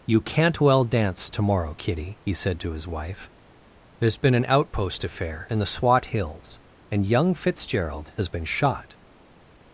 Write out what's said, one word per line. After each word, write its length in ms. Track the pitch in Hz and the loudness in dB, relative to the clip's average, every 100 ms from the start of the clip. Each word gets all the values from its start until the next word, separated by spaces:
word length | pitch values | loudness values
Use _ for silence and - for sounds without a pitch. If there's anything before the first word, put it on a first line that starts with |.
| - | 4
"You 120 | 110 | 2
can't 400 | - - 165 156 | 2 2 2 4
well 240 | 147 131 | 4 6
dance 460 | 120 120 101 90 - | 4 2 2 0 -4
tomorrow, 460 | - 104 98 80 | 0 2 2 -2
Kitty," 440 | 76 - 85 90 104 | -6 -4 -4 -6 -6
he 80 | 104 | -4
said 260 | - - 82 | -2 -2 -2
to 120 | 87 | -6
his 160 | 78 85 | -6 -8
wife. 420 | 80 80 95 - - - - - - - - | -8 -8 -12 -16 -20 -20 -20 -20 -20 -20 -2
"There's 180 | 113 - | 0 2
been 160 | 139 | 4
an 120 | 123 | 4
outpost 580 | 120 139 160 - 92 - | 4 2 2 -4 -4 -4
affair 420 | 98 - 82 78 - | -6 -6 -8 -8 -4
in 80 | 110 | -2
the 120 | 101 | -2
Swat 340 | - 123 127 | 0 4 4
Hills, 540 | - 110 85 - - - - - - | 2 -4 -4 -8 -12 -12 -14 -20 -4
and 160 | 104 | -2
young 300 | 98 117 175 | 2 2 2
Fitzgerald 760 | 175 180 - - 113 80 73 76 | 0 -2 -2 -2 0 -2 -6 -10
has 120 | - 92 | -6 -4
been 180 | 90 | -4
shot. 500 | 80 - 143 104 - - - - - - - - - | -4 0 0 -2 -12 -20 -20 -20 -20 -20 -20 -20 -20